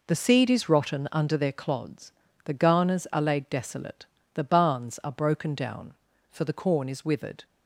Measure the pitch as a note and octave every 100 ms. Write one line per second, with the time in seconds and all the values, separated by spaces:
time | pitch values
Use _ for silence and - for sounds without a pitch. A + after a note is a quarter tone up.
0 | - E3+ - B3 B3+ B3 - D3+ - C#3+
1 | C#3+ D#3 D3+ D#3 C#3+ - - C3 E2+ -
2 | - _ _ _ - C#3 E3 E3+ F3+ F#3
3 | - D3+ D3+ D3 C3+ C#3 - C3+ - -
4 | - _ _ - C#3 F3 E3+ B2+ A#2+ -
5 | C#3+ B2 D3+ D#3 D#3 C#3+ B2 G#2+ F#2 _
6 | _ _ _ - D3+ - F#3+ D#3+ C3 C3+
7 | D#3 D3+ G#2 - - _